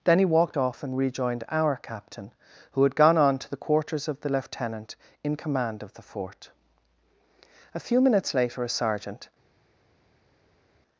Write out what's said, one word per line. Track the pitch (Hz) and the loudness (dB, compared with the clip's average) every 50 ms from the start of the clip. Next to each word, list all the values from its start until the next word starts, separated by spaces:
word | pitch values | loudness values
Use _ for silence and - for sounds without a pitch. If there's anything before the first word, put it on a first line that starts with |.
| _ | _
Then | 180 165 180 | 4 4 4
he | 190 | 4
walked | 175 160 160 170 160 - | 4 4 2 2 2 0
off | 147 131 127 123 - - | 0 0 0 -2 -6 -8
and | 131 131 | -4 -2
rejoined | 131 135 135 123 - 127 123 120 120 - - | 0 -2 -2 -2 -2 -2 -2 -2 -4 -6 -4
our | 156 160 160 151 139 | -2 0 0 0 0
Captain, | - - - 117 104 _ _ - - 98 113 - _ _ _ - - - _ | -2 -6 -12 -12 -12 _ _ -14 -14 -14 -14 -16 _ _ _ -20 -20 -20 _
who | _ 135 139 | _ 2 2
had | 139 139 | 2 6
gone | - 151 160 170 | 6 6 6 6
on | 165 147 139 135 131 | 6 4 4 2 0
to | - - | -4 -10
the | - | -10
quarters | - - - 151 156 147 - 156 147 - | -8 -2 0 0 0 0 -2 -6 -4 -4
of | - 143 - | -6 -8 -6
the | - 143 | -4 -2
lieutenant | 135 135 131 - - - 127 113 113 110 110 - - _ _ - _ _ - | -2 -2 -4 -6 -8 -6 -6 -6 -6 -8 -10 -14 -18 _ _ -20 _ _ -4
in | 147 151 | -4 -4
command | - - 156 139 135 123 113 110 107 113 | -4 -4 -4 -2 -2 -2 -4 -6 -8 -12
of | 98 _ | -14 _
the | - | -20
fort. | - - - 107 95 92 - _ - - _ _ _ _ _ _ _ _ _ _ _ _ _ _ _ _ _ _ - _ _ - - - _ | -20 -12 -8 -8 -8 -8 -10 _ -20 -20 _ _ _ _ _ _ _ _ _ _ _ _ _ _ _ _ _ _ -20 _ _ -20 -20 -12 _
A | 165 | -12
few | - - 233 254 | -4 0 2 4
minutes | 262 269 226 196 - - - | 4 4 4 2 0 0 0
later | 135 123 123 - 127 123 | 0 0 0 -2 -6 -6
a | 120 | -4
sergeant | - - 127 113 107 104 - 104 101 - - _ _ _ _ _ _ _ _ _ _ _ _ _ _ _ _ _ _ _ _ _ _ _ _ _ _ _ _ _ _ _ _ _ _ | -2 -2 0 -2 -2 -2 -6 -10 -12 -12 -16 _ _ _ _ _ _ _ _ _ _ _ _ _ _ _ _ _ _ _ _ _ _ _ _ _ _ _ _ _ _ _ _ _ _